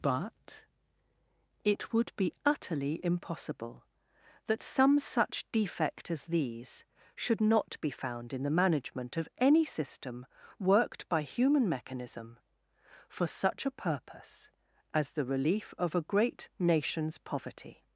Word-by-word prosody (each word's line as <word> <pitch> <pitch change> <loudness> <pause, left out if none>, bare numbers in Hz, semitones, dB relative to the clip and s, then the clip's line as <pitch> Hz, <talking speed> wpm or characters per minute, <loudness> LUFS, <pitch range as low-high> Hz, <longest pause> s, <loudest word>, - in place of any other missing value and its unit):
But - - -3 1.0
it 210 +2 +1
would 230 +1 +2
be 190 -4 0
utterly 160 - 0
impossible 165 -8 -4 0.6
that 220 +1 0
some 270 +2 +6
such 290 - +1
defect 195 - -1
as 165 -5 -3
these 130 -8 -3 0.3
should 230 -3 +1
not 220 0 +3
be 150 - -1
found 120 -2 -6
in 130 0 -3
the 145 - 0
management 150 -7 +1
of 165 -1 -2
any 290 +6 +7
system 130 - -5 0.3
worked 200 +4 +3
by 160 -3 +2
human 250 - +3
mechanism 125 -4 -6 0.7
for 175 - -2
such 190 - 0
a 275 - +1
purpose 165 - -6 0.4
as 150 -2 +1
the 150 -3 -1
relief 140 +11 0
of 175 -3 -1
a 175 - +2
great 205 +9 +1
nation's 160 -2 +1
poverty. - - -7
165 Hz, 125 wpm, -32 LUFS, 140-215 Hz, 1.0 s, any